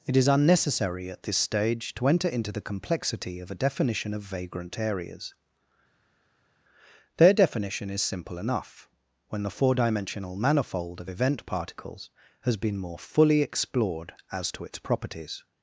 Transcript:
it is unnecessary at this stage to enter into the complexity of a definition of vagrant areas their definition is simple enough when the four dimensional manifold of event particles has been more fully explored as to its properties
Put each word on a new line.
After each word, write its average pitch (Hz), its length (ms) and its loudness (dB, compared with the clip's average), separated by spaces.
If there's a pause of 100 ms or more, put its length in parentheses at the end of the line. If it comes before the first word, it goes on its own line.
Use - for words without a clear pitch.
it 131 100 4
is 131 100 6
unnecessary 135 840 4
at - 120 -14
this 104 140 -2
stage 113 560 0
to 123 140 0
enter 175 200 2
into 117 240 -2
the - 160 -6
complexity 98 720 -4
of 90 120 -10
a 98 100 -6
definition 117 540 0
of 104 80 -6
vagrant 90 560 -6
areas 92 560 -4 (1800)
their 185 180 10
definition 101 560 2
is 98 100 -4
simple 87 380 -6
enough 107 500 -6 (400)
when 104 140 -4
the 101 80 -2
four 131 240 2
dimensional 104 600 -2
manifold 95 640 0
of 92 120 -8
event 123 360 -2
particles - 680 -8 (320)
has 123 120 2
been 101 220 -2
more 87 200 -6
fully 151 440 4
explored 92 720 -2 (180)
as 92 220 -6
to - 100 -12
its - 160 -12
properties - 640 -4 (200)